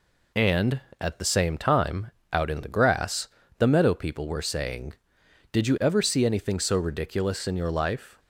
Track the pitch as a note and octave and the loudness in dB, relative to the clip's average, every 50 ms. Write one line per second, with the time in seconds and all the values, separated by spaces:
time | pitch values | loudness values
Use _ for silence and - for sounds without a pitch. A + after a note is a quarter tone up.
0 | _ _ _ _ _ _ _ G#2+ A2+ G2 F2 F2 G2 B2 C3 C3 - _ - _ | _ _ _ _ _ _ _ 2 2 4 4 4 2 2 0 -2 -8 _ -14 _
1 | - E2+ - _ F#2+ - - G2 F2+ E2 D#2+ D#2 - C3 D3+ C3 E2+ D2+ D#2+ F#2 | -6 -6 -6 _ -6 -2 0 0 0 0 -2 -2 0 2 2 2 2 -2 -4 -6
2 | G#2 A2+ _ _ _ _ - D#2+ D#2+ D2+ D#2 D2 D2+ D2+ D#2 G2+ B2 C3 F#2 - | -8 -10 _ _ _ _ -2 -2 0 -2 -4 -8 -8 -6 0 2 4 4 2 0
3 | - - - - - _ _ _ _ _ _ _ A#2 B2 C#3+ E3 F3 A#2 F2+ - | -2 -6 -6 -8 -8 _ _ _ _ _ _ _ 2 4 4 4 4 4 2 0
4 | - D#2+ D2 - D#2 D2+ D#2+ D2+ - - - D2+ C#2 B1+ B1+ B1 B1 - - _ | -4 -6 -6 -6 -6 -4 -4 -4 -4 -4 -4 -4 -4 -4 -6 -8 -10 -12 -14 _
5 | _ _ _ _ _ _ _ _ _ _ - A#2 A2 A#2+ C3+ - - D3+ F3+ G#3+ | _ _ _ _ _ _ _ _ _ _ -2 0 2 2 0 2 2 2 2 2
6 | - - - C3+ A#2+ A#2 A2 G2 - - G2 F2+ - - G2+ F#2 E2+ E2+ D2+ - | 0 0 2 2 2 2 2 0 -2 -2 -2 -2 0 0 0 0 0 -2 -4 -4
7 | D#2 - - G2 F#2+ G2 F#2+ - - F#2+ F#2 F2+ E2+ E2+ E2 D#2+ D#2 D#2+ A2 C3+ | -8 -4 -2 -2 0 0 -2 -4 -4 -4 -2 -2 -2 0 0 0 0 -2 -2 -6
8 | - - - _ _ | -10 -18 -20 _ _